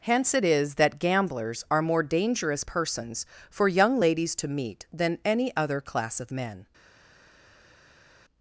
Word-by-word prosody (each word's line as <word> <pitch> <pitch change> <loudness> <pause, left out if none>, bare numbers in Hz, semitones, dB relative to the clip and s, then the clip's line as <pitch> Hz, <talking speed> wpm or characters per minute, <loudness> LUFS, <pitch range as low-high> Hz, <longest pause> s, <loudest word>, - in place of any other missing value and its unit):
Hence 245 +3 +2
it 270 - +2
is 145 -4 +2
that 150 -1 +3
gamblers 165 -11 0
are 155 +1 +3
more 165 0 +2
dangerous 165 - -1
persons 120 -9 -4 0.3
for 205 0 +2
young 200 +7 +5
ladies 165 -3 +2
to 155 - -3
meet 135 -9 -7
than 170 0 -1
any 245 +4 0
other 150 -3 -1
class 115 -4 -4
of 125 +1 -10
men. 110 -7 -8
160 Hz, 145 wpm, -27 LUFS, 140-190 Hz, 0.3 s, young